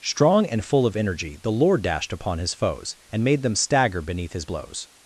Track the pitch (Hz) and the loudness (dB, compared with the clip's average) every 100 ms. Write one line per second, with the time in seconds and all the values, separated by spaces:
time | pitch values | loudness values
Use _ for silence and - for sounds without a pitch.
0 | - - 147 208 208 113 - 143 123 101 | -6 4 6 6 2 -2 2 2 2 2
1 | 104 85 80 73 120 110 165 170 90 78 | -2 -2 -8 -6 -4 2 4 4 0 -2
2 | - 95 101 85 87 - 104 62 - - | -4 -6 -4 -4 -4 -2 -2 -2 -10 -14
3 | - 110 120 143 131 104 - 139 123 90 | -8 -2 2 2 0 -2 2 2 2 0
4 | 78 87 87 90 80 82 64 - - _ | -4 -6 -6 -8 -6 -8 -8 -14 -16 _